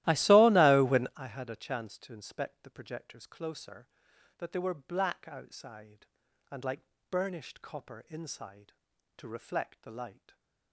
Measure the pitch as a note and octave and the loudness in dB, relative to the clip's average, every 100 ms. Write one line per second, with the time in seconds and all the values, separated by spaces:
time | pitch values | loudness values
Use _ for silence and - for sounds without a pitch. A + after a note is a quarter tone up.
0 | - D#3 - G#3 A3+ G3 D3+ C#3 C3 C3 | 0 -2 8 10 10 8 8 8 6 2
1 | B2+ - B2+ A2+ A#2+ A2 - B2+ A2 - | 0 -8 -12 -12 -12 -12 -8 -8 -8 -16
2 | - A2 - - C#3+ _ C3 - A#2+ B2 | -18 -16 -14 -10 -10 _ -20 -20 -12 -14
3 | - A#2+ - - D#3+ D3+ - G2+ B2+ _ | -14 -20 -20 -12 -12 -10 -16 -20 -20 _
4 | _ _ _ _ E3+ F3+ F3+ D#3+ - F3 | _ _ _ _ -8 -6 -6 -6 -8 -2
5 | F#3+ - - C#3+ B2+ - C3+ G#2+ G#2+ G#2 | -2 -4 -14 -16 -16 -18 -16 -18 -20 -20
6 | _ _ _ _ _ C3+ C3 C3 _ _ | _ _ _ _ _ -8 -6 -8 _ _
7 | _ F3+ F#3+ F3 - - - D3 - A2+ | _ -4 -4 -8 -14 -18 -14 -14 -14 -18
8 | - D#3+ E3 - G2+ G2+ G#2 _ _ _ | -14 -14 -12 -14 -16 -18 -20 _ _ _
9 | _ - A#2+ A2+ - E3+ - _ C3 A#2 | _ -18 -12 -12 -6 -6 -6 _ -16 -14
10 | A#2 - _ _ _ _ _ | -14 -16 _ _ _ _ _